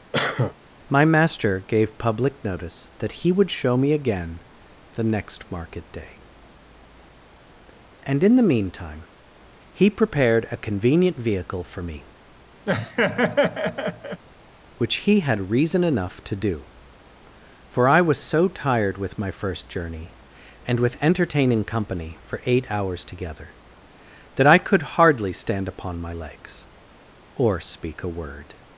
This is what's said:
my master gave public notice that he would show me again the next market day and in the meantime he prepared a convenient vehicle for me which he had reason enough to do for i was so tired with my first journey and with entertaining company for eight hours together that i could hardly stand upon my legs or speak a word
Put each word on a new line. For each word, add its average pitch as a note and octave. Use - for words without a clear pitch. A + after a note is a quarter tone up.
my C#3
master D#3
gave A2
public A#2
notice F2
that -
he F3+
would F#3
show B2
me C#3
again F#2+
the A#2
next G#2+
market E2+
day -
and C#3
in A3+
the A#3+
meantime F2+
he G3+
prepared B2
a -
convenient C3
vehicle F#2+
for -
me E2
which -
he G#3
had G#2+
reason D#3
enough A#2
to -
do F#2+
for B2+
i D3+
was D#3
so E3
tired A2+
with G2
my G2
first -
journey E2
and B2
with B2
entertaining C#3+
company F#2
for -
eight B2
hours G2
together E2
that C3+
i E3+
could F3
hardly C3
stand F#2+
upon F2+
my E2+
legs -
or G#2
speak -
a F#2
word D2